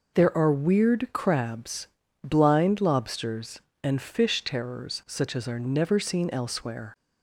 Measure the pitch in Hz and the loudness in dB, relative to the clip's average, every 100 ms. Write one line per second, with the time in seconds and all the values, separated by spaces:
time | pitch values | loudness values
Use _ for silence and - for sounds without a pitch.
0 | _ - 175 170 156 139 151 196 226 240 | _ 4 4 4 2 2 2 4 4 2
1 | 254 - - 147 117 117 117 - - _ | -2 -2 0 2 0 -6 -10 -12 -12 _
2 | _ _ 135 156 151 151 180 202 190 135 | _ _ 0 4 6 6 4 2 2 0
3 | 110 - 117 110 113 - _ _ 139 135 | -2 -8 -6 -8 -10 -16 _ _ -4 -4
4 | - - 226 - - 127 123 123 127 - | -4 0 0 0 -4 -6 -6 -10 -10 -12
5 | - - 139 127 120 120 123 139 170 208 | -12 -6 -4 -4 -6 -6 -2 0 2 0
6 | - 180 175 127 120 - 117 117 110 - | 0 -2 -2 -4 -6 -8 -8 -10 -12 -18
7 | _ _ | _ _